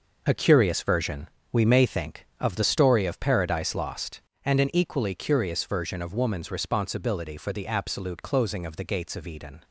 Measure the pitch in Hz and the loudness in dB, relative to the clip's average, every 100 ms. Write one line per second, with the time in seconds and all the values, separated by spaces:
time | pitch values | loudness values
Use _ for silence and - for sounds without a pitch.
0 | _ _ - - - 147 98 85 - 87 | _ _ -2 0 6 8 6 2 0 0
1 | - 71 73 _ _ 120 110 127 131 - | 0 -6 -10 _ _ 2 6 6 4 0
2 | 78 - _ _ 120 98 104 - 139 117 | -6 -12 _ _ -4 0 0 4 6 6
3 | 92 - 143 120 87 82 80 95 71 - | 2 -2 0 2 2 -2 -2 -4 -6 -6
4 | - - _ _ 139 139 139 175 175 143 | -12 -12 _ _ -2 0 2 0 0 0
5 | 104 92 - 143 95 82 - 95 85 90 | -2 -4 0 0 0 -4 -4 -4 -2 -4
6 | 87 101 123 92 80 92 - 107 98 101 | -4 -2 -2 -2 -4 -6 -2 -2 -2 -4
7 | 110 95 78 76 - 101 98 110 - - | -2 -4 -6 -8 -6 -6 -4 -4 -4 -6
8 | 92 87 - 135 110 101 85 78 92 95 | -6 -8 -2 0 0 -2 -6 -8 -4 -4
9 | 85 87 82 78 73 69 _ | -4 -8 -8 -10 -12 -16 _